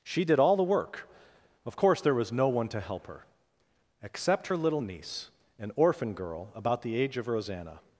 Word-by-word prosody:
"She 175 +3 -1
did 155 -4 +5
all 140 +9 +7
the 190 - +2
work; 200 +2 -1 0.6
of - - -10
course 190 -4 +4
there 145 -2 +3
was 115 -1 -1
no 130 +3 +3
one 120 -3 0
to 110 - -5
help 95 - -9
her, - - -16 0.8
except 185 +3 -1
her 190 - -1
little 160 -3 0
niece, 95 - -8 0.3
an 105 - -9
orphan 150 -8 +3
girl 90 0 -9
about 120 +2 -2
the 115 -2 -5
age 135 +2 0
of 125 -1 -5
Rosanna. 95 -8 -5
120 Hz, 195 wpm, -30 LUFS, 105-160 Hz, 0.8 s, all